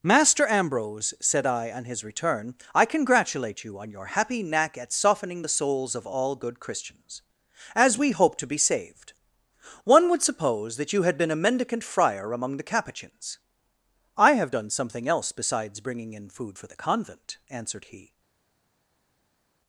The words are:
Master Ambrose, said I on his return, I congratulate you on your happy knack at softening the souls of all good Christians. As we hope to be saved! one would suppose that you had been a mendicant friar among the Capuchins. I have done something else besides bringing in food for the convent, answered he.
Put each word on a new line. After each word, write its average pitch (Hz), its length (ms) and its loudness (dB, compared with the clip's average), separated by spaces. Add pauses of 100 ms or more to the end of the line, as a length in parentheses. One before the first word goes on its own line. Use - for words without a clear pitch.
Master 240 440 6
Ambrose, 131 720 -2
said 139 240 0
I 117 260 -2
on 120 140 -10
his 120 180 -8
return, 117 520 -4 (180)
I 202 120 6
congratulate 226 760 0
you 104 140 -12
on 104 140 -12
your 98 160 -14
happy 226 340 -2
knack 156 340 -2
at 123 160 -10
softening 180 520 0
the 156 80 -8
souls 135 440 0
of 113 140 -6
all 131 300 -2
good 120 240 -8
Christians. - 600 -12 (540)
As 233 220 4
we 277 140 2
hope 175 260 4
to 139 100 -8
be 143 100 -6
saved! - 560 -2 (720)
one 320 260 8
would 349 140 2
suppose 117 540 -2
that 143 160 -4
you 202 100 4
had 170 140 4
been 160 120 2
a 156 60 0
mendicant 233 480 0
friar 110 480 0
among 127 260 -4
the 139 60 -10
Capuchins. - 760 -8 (800)
I 220 160 8
have 180 180 0
done 110 200 -4
something 123 380 -6
else 151 260 -2
besides 110 480 -6
bringing 117 320 -8
in 101 160 -16
food 104 280 -10
for 101 120 -18
the - 100 -20
convent, - 640 -6 (100)
answered 113 360 -10
he. - 300 -20 (1500)